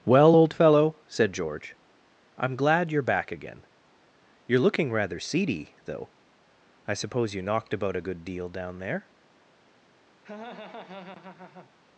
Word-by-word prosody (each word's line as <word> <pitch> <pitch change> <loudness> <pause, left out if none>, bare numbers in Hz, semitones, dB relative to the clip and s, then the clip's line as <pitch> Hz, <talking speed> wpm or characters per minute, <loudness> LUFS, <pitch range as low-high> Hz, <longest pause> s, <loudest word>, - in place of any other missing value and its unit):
"Well, 145 +8 +8
old 160 -1 +7
fellow," 155 -1 +5
said 100 - 0
George, 75 -3 -8 0.6
"I'm 130 +1 -3
glad 160 +6 +2
you're 150 -2 0
back 120 - -2
again. - - -16 0.8
You're 125 +1 +2
looking 180 - +1
rather 105 -3 -3
seedy, - - -4
though. - - -12 0.8
I - - -2
suppose 110 -2 -4
you 95 - -6
knocked 105 +3 -4
about 95 -3 -4
a 90 +1 -9
good 90 -3 -9
deal 90 0 -9
down 90 0 -11
there?" 165 - -8
120 Hz, 125 wpm, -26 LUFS, 95-155 Hz, 0.8 s, Well